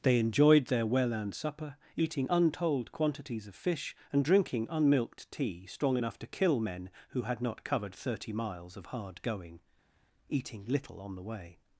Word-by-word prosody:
They 125 -2 +6
enjoyed 145 +6 +7
their 120 -2 +1
well 125 +1 +2
earned 105 -3 -4
supper, 150 -1 -6 0.2
eating 150 -5 0
untold 165 -6 +2
quantities 140 -8 -2
of 95 - -15
fish, 170 -5 -2 0.2
and 140 0 +4
drinking 150 - +4
unmilked 145 -6 +2
tea 95 - -4
strong 130 +6 0
enough 115 -4 -2
to 115 - -10
kill 170 -10 +2
men 90 -4 -4 0.2
who 125 - -2
had 125 -1 -3
not 120 -2 -4
covered 105 -9 -2
thirty 110 -3 -5
miles 90 -6 -5
of 95 -3 -12
hard 95 -6 -8
"going," 85 -8 -6 0.7
eating 120 -7 -4
little 140 -1 -2
on 100 -1 -9
the 90 - -11
way. 90 -5 -10
120 Hz, 175 wpm, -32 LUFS, 100-145 Hz, 0.7 s, enjoyed